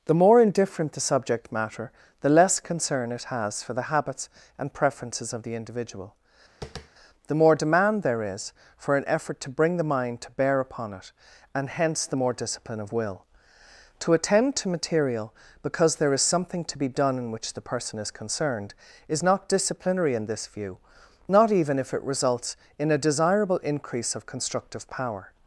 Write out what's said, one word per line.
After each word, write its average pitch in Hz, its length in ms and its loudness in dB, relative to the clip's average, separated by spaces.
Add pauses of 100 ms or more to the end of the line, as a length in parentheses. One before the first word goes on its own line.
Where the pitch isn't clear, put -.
The 156 100 4
more 202 260 8
indifferent 190 520 2
the - 60 -12
subject 123 520 -2
matter, 110 400 -6 (300)
the 139 80 2
less 175 300 6
concern 135 520 -4
it 120 140 -10
has 110 360 -6
for - 120 4
the 123 200 2
habits 143 360 0 (280)
and 135 160 -6
preferences 123 580 -2
of 113 120 -8
the 117 100 -8
individual, 113 640 -10 (1120)
the 147 80 0
more 160 180 8
demand 175 480 2
there 117 220 0
is 101 280 -8 (240)
for 143 200 0
an 139 100 0
effort - 360 -4
to 139 80 -10
bring 160 260 2
the 165 80 -2
mind 127 380 -2
to - 100 -18
bear 135 280 2
upon 120 320 -8
it 98 200 -14 (420)
and 139 160 -4
hence 160 380 -2
the - 80 -4
more 127 180 0
discipline 117 480 -8
of 104 140 -8
will. 107 320 -4 (760)
To 165 140 2
attend 220 440 2
to 190 120 -4
material 135 640 -2 (280)
because 160 340 2
there 143 180 2
is 131 80 0
something 175 440 -2
to - 120 -10
be 139 100 0
done 131 300 0
in 120 120 -6
which 110 220 -8
the 107 100 -10
person - 380 -8
is 104 100 -6
concerned 110 640 -6 (320)
is 151 160 -2
not 185 280 2
disciplinary 185 640 0
in 107 140 -2
this 110 200 -6
view; 98 300 -10 (500)
not 208 240 6
even 147 260 2
if 127 140 -4
it - 120 -4
results 127 520 -2 (220)
in 151 120 0
a 151 80 4
desirable 170 600 2
increase 139 580 -4
of 110 100 -12
constructive - 600 -8
power. 113 460 -8 (120)